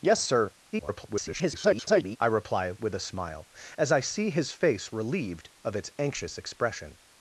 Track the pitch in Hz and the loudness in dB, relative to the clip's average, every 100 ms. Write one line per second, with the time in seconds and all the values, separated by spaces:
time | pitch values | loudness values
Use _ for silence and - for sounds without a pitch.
0 | 165 214 - 123 101 _ _ - - 101 | 6 4 4 4 4 _ _ -4 -4 -8
1 | - 104 - 98 170 - 208 135 - 202 | -4 -6 -4 -2 -2 2 2 2 4 2
2 | 95 113 117 110 - 104 92 95 110 95 | 2 0 2 2 2 -2 0 -2 -4 -4
3 | - 95 85 76 - - - - 147 147 | -6 -6 -6 -8 -14 -18 -14 -2 4 4
4 | - - 214 156 139 - 170 104 - 110 | 2 -2 0 0 -2 2 2 2 -4 -4
5 | 110 185 107 85 - _ 113 101 - - | -2 -2 -4 -8 -12 _ -4 -4 -6 -4
6 | 143 - 85 - - - 117 - 76 - | -4 -4 -8 -10 -12 -2 -2 -2 -14 -18
7 | _ _ | _ _